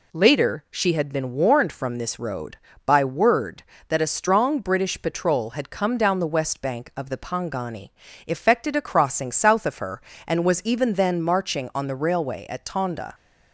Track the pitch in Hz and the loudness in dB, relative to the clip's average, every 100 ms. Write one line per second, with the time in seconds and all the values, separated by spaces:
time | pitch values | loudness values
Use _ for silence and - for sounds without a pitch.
0 | _ 160 202 269 120 135 _ - 185 160 | _ 4 6 6 2 0 _ -2 0 0
1 | 147 139 131 127 185 294 185 - 127 120 | -2 -2 -4 0 4 4 2 -4 -6 -4
2 | 117 - 113 92 78 - _ - - 143 | -6 -6 -6 -6 -8 -14 _ -8 4 4
3 | 139 135 226 165 95 - _ - _ 156 | 4 2 2 2 -2 -10 _ -20 _ -2
4 | 156 - - 190 254 294 185 185 185 - | -2 -2 2 2 4 -2 0 0 0 -2
5 | 160 - 175 139 113 143 - - 208 240 | -6 -2 0 0 -2 -8 -10 -4 -2 2
6 | 208 185 165 160 156 - 131 120 - - | 2 2 0 0 -2 -4 -6 -6 -10 -12
7 | 135 131 - 180 175 135 120 110 92 _ | -8 -8 -6 -6 -4 -6 -6 -10 -14 _
8 | - - - 160 - 233 302 285 - 175 | -20 -18 -8 0 2 2 0 -4 0 2
9 | 139 - 127 - 214 220 151 - 95 95 | 2 0 -6 2 2 2 0 -4 -8 -8
10 | - - - 170 175 180 226 233 247 190 | -16 -20 -4 0 2 0 -2 0 0 2
11 | 185 175 165 180 190 151 127 139 139 131 | 2 0 0 0 0 -6 -6 -6 -6 -2
12 | 156 175 135 95 - - - 190 190 165 | 0 0 -2 -6 -8 -10 -6 -4 -4 -4
13 | 107 - _ _ _ | -10 -14 _ _ _